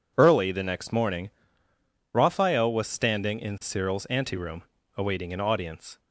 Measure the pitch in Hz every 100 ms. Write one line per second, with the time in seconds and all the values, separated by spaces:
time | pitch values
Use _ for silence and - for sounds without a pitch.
0 | _ - 156 143 95 92 95 90 - 113
1 | 113 87 98 _ _ _ _ _ _ _
2 | _ 117 156 - 190 139 117 113 104 -
3 | 117 107 104 110 104 101 - 101 95 98
4 | - 127 131 95 85 82 - _ _ -
5 | 101 92 87 90 101 110 85 80 - -
6 | _